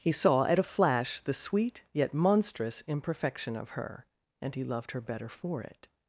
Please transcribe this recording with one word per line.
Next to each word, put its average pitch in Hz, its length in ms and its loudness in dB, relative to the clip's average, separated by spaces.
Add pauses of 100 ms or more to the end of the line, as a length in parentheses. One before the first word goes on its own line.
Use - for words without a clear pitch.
He 170 100 2
saw 135 340 4
at - 120 4
a 180 60 4
flash 135 560 2
the - 140 -4
sweet - 580 -2
yet 147 220 0
monstrous 175 760 2
imperfection 147 680 -4
of - 140 -10
her, - 340 -10 (340)
and 135 160 -6
he 131 80 -4
loved 120 280 -6
her 127 100 -6
better 113 260 -8
for 165 340 -8
it. - 280 -16 (180)